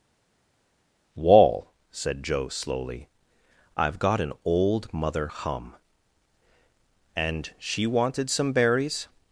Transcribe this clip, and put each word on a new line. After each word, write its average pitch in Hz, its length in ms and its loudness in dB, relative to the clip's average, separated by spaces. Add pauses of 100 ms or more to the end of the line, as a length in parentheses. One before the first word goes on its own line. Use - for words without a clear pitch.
(1120)
"Wall," 80 560 6 (200)
said 69 340 -6
Joe 69 240 -2
slowly, 64 640 -8 (640)
"I've 78 240 -2
got 101 220 0
an 73 100 -4 (140)
old 98 480 0
mother 78 340 -2
hum." 65 500 -8 (1400)
"And 80 420 -4
she - 280 -4
wanted 123 420 -2
some 139 240 -2
berries?" 127 560 0 (240)